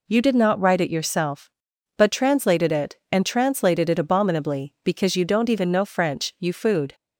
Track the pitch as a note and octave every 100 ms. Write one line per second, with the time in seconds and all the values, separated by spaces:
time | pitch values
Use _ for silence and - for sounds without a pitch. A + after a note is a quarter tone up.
0 | _ A3+ C4+ B3+ G#3+ G3+ F#3 F#3 F3 D#3+
1 | D#3 F3+ D3+ C#3+ _ _ _ _ _ -
2 | G#3 - C4 C#4+ G#3+ E3+ E3+ D3+ C#3+ -
3 | _ F#3+ F#3+ A#3+ C4 C4+ F#3+ E3+ E3 E3+
4 | D3+ F#3+ G#3 E3 D#3 C#3 C#3 _ - F3
5 | F#3+ F3+ E3+ G#3 A#3 G#3+ F3+ F3+ G3+ -
6 | E3 C3+ - _ F3 F3 A3+ F#3+ C#3 _
7 | _